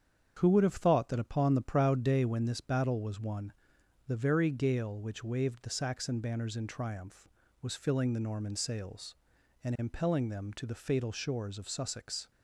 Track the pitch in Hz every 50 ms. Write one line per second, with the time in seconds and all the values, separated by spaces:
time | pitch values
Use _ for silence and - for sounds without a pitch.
0 | _ _ _ _ _ _ _ - - 180 190 208 196 185 - - - 175 160 123
1 | 113 - 127 117 113 _ - 147 143 139 139 127 120 - - 143 139 139 135 131
2 | 117 135 135 135 127 117 113 117 117 117 120 - _ - 127 127 131 127 123 113
3 | 107 107 101 104 110 107 107 101 101 101 - _ _ _ _ _ _ _ _ _
4 | _ - 127 113 120 139 151 165 165 160 139 123 139 135 127 123 113 107 104 104
5 | 104 110 107 - - 113 120 127 131 131 120 117 - 120 - - 139 127 127 -
6 | - - 123 117 110 117 117 117 117 110 107 113 110 107 - - 123 113 107 95
7 | 90 90 - - - _ _ _ _ _ _ _ - 123 - - - 147 135 131
8 | 127 123 120 113 110 110 107 107 104 104 101 101 - - 117 107 95 92 92 -
9 | - - - _ _ _ _ _ _ _ _ _ - 123 120 - 117 113 - -
10 | 165 170 170 143 123 110 104 98 98 101 104 - - 113 113 - - - 139 131
11 | 120 113 104 - - 147 135 117 104 101 95 107 98 - - - 131 - - 117
12 | - - - - - _ _ _